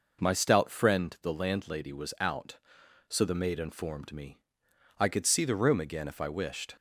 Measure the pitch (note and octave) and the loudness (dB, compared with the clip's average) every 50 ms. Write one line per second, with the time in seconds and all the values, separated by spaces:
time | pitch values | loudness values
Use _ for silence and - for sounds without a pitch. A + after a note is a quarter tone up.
0 | _ _ _ _ F2+ F2+ F#2+ - - - A2 G2+ - - - - - A2 G2 F#2 | _ _ _ _ 0 2 2 2 6 6 6 6 6 2 -2 4 4 6 6 4
1 | F2+ E2 - _ - F2 D#2+ D#2 F#2 F#2 F#2+ G2+ - - D#2+ D#2 D2+ C#2 C#2 C#2 | 0 -2 -8 _ -6 -6 -4 -2 -2 -2 -2 -2 -4 -6 -6 -6 -6 -8 -10 -8
2 | D2 D2 - _ F#2+ F2+ D2+ C2 - - - _ _ _ - - - - _ _ | -10 -10 -6 _ -2 -2 -2 -4 -10 -14 -20 _ _ _ -20 -20 -20 -20 _ _
3 | _ _ - - A2 F2 F2+ F2 F#2 F2+ F2 E2 E2 D#2 - - F2+ D#2+ D2+ D2 | _ _ 0 0 2 2 2 0 0 0 -2 -2 -4 -8 -6 -8 -8 -6 -6 -8
4 | C#2+ - D2+ D2+ C#2+ C#2 C#2 _ _ _ _ _ _ _ _ _ _ _ _ _ | -12 -12 -12 -12 -12 -14 -16 _ _ _ _ _ _ _ _ _ _ _ _ _
5 | G2+ G2 - G#2 - - - - E3 C3+ A2+ F#2+ A2 C#3+ A2 F#2 D#2+ C#2+ D#2+ D#2+ | 0 0 0 0 0 2 2 2 2 0 0 2 2 2 2 2 -2 -4 -6 -6
6 | D2+ C#2+ - - D#2 D2 D#2 F#2 F#2 C#2+ - - - - - _ | -6 -6 -6 -6 -6 -6 -4 -4 -4 -6 -6 -10 -12 -12 -14 _